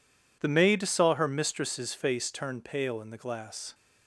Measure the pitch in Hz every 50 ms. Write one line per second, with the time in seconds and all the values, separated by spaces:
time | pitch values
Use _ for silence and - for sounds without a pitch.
0 | _ _ _ _ _ _ _ _ - 151 143 160 180 202 214 196 202 185 - -
1 | 175 165 156 131 160 143 135 147 151 - - - 147 - - - 123 117 - -
2 | - 139 127 120 - - - - 147 135 127 120 - - - 143 135 131 120 110
3 | 107 110 113 107 - 123 117 113 107 95 - - - - - _ _ _ _ _
4 | _